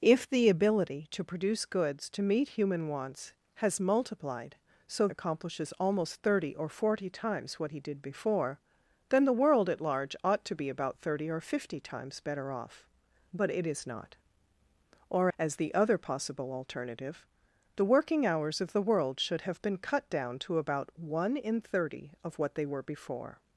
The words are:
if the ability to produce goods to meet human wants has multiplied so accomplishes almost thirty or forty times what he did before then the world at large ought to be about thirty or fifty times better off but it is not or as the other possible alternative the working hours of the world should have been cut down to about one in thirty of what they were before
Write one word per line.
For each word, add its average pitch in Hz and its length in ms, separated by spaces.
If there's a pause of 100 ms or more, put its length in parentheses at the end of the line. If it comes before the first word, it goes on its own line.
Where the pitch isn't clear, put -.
if 254 260
the 240 220
ability 175 640
to - 120
produce 190 420
goods 143 440
to - 140
meet 214 260
human 185 380
wants 135 460 (220)
has - 240
multiplied 180 760 (320)
so - 200
accomplishes 170 760
almost 190 420
thirty 190 320
or 156 140
forty 214 400
times - 500
what 151 140
he 151 80
did 143 220
before 143 580 (480)
then 269 160
the 269 80
world 240 380
at 151 100
large 139 340 (120)
ought 196 180
to 185 120
be 147 120
about 135 320
thirty 151 300
or 160 100
fifty 170 400
times 131 400
better 139 320
off - 320 (480)
but 180 180
it 175 160
is 151 200
not - 300 (920)
or 185 280
as 156 200
the 156 180
other 214 220
possible 135 560
alternative 127 720 (500)
the 196 100
working 277 400
hours 156 360
of 180 100
the 202 140
world 160 340
should - 220
have 180 200
been 202 160
cut 285 320
down 131 300
to - 180
about 143 380
one 165 400
in 226 240
thirty 170 540 (100)
of - 160
what 143 160
they 151 100
were 139 180
before - 580 (160)